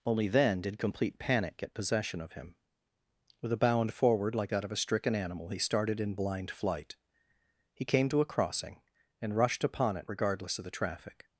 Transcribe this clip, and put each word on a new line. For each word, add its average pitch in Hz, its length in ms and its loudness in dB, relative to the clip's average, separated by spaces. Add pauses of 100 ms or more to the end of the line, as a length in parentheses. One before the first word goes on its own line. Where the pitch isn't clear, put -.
Only 110 220 2
then 104 340 4
did 98 180 -4
complete - 400 -2
panic 110 380 0
get - 160 -8
possession 104 480 -2
of 82 120 -10
him. - 220 -14 (880)
With 113 100 -2
a 117 60 2
bound 117 360 4
forward 113 420 4
like 104 160 -2
that 101 160 0
of 101 80 -6
a 104 40 -4
stricken 110 380 0
animal, 87 340 -4
he 95 100 -6
started 107 420 0
in 104 140 -2
blind 95 360 -2
flight. 85 460 -4 (760)
He 127 100 -6
came 135 240 2
to 147 120 2
a 151 40 4
crossing, - 580 -2 (380)
and 107 160 -2
rushed 120 280 2
upon 110 320 0
it - 100 -8
regardless 98 520 -2
of 92 60 -10
the 92 60 -10
traffic. - 560 -8 (140)